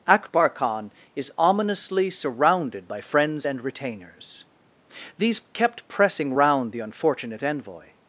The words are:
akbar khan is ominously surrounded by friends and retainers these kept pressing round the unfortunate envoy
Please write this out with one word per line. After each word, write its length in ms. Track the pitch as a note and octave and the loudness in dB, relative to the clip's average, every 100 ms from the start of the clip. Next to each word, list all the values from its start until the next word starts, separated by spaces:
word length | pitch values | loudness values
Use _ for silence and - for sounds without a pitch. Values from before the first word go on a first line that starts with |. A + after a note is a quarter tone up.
| - | 4
akbar 420 | G#3 - E3 D#3 | 2 4 2 2
khan 420 | - B2 A2 G#2 _ _ | 2 -4 -4 -8 _ _
is 160 | - C3 - | -8 -8 2
ominously 760 | E3 G3+ G#3 G3 - F#3+ F#3+ | 4 4 0 -4 -2 -2 0
surrounded 760 | - D3 A#2 D3 F#3 C#3 G2+ F2+ | -2 -6 2 4 4 -2 -8 -10
by 120 | G#2 | -12
friends 460 | - D3 D3+ D3+ | 0 2 2 -2
and 160 | C#3+ C3+ | -4 -4
retainers 840 | B2+ - C3+ G#2+ E2+ - - - - _ _ _ _ - - - | -8 -8 -10 -10 -16 -18 -14 -14 -14 _ _ _ _ -18 -18 -2
these 220 | A3+ A3 _ | 0 0 _
kept 360 | - A#3 - _ | -2 -2 -2 _
pressing 440 | - G3+ - C#3+ | 2 4 4 0
round 400 | C3 C#3+ C#3+ A#2 | 4 4 4 0
the 80 | A#2 | -6
unfortunate 640 | G#2+ - D#3+ C3 A#2+ A2 | -10 -2 0 0 -6 -6
envoy 520 | C#3 D3+ G2+ E2+ - _ | -4 -6 -10 -16 -20 _